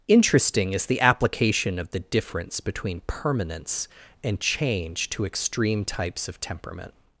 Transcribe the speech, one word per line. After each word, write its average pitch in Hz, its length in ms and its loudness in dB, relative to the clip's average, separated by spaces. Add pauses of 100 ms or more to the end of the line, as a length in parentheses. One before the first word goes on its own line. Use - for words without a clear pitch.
Interesting 127 640 6
is 98 140 -2
the 131 140 0
application 117 760 2
of 87 120 -6
the 95 80 -4
difference 92 600 -4
between 95 480 -4
permanence 90 800 -4 (360)
and 104 160 -2
change 90 720 -2
to 107 140 -2
extreme 107 600 0
types - 420 -6
of 98 120 -12
temperament. 87 540 -10 (280)